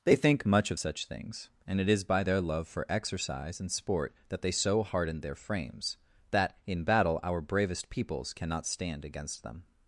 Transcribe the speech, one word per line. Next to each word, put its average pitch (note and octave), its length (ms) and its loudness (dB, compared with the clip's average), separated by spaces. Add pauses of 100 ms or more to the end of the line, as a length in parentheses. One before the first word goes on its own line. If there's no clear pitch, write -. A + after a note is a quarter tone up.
They C3+ 120 8
think D3 320 4
much G2+ 240 6
of E2+ 80 -4
such - 300 -6
things, - 420 -10 (180)
and F#2+ 140 0
it F#2+ 80 2
is G2+ 160 4
by F#2+ 180 2
their F#2+ 160 2
love E2 300 -2
for - 200 -4
exercise E2 720 -4
and F#2 100 -6
sport - 460 -2 (140)
that F2+ 120 -6
they F#2 100 0
so G#2 320 2
harden D#2+ 380 -2
their C#2+ 140 -6
frames - 640 -6 (340)
that, F#2+ 260 2 (100)
in F2 180 -2
battle, F#2 360 4
our F2 200 -2
bravest F#2+ 480 0
peoples D2+ 440 -4
cannot E2 340 -4
stand D#2 360 -6
against D2 400 -10
them." A#1+ 220 -12 (220)